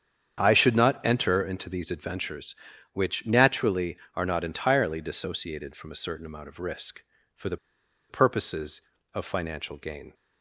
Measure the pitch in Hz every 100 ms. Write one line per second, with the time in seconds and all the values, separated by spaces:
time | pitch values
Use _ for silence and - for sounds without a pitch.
0 | _ _ _ - 101 110 131 113 123 135
1 | 117 120 - 92 90 95 - 90 85 85
2 | 95 92 - 76 - - - - _ 98
3 | 92 - 113 117 131 - 117 90 87 82
4 | - - 92 85 85 78 131 139 95 80
5 | 78 - 87 87 85 76 71 - 78 76
6 | - 80 82 76 73 76 90 - - -
7 | _ _ _ _ 98 85 _ _ _ _
8 | _ - 131 113 - 82 76 - _ _
9 | _ 101 - 95 82 76 - 76 80 73
10 | 71 _ _ _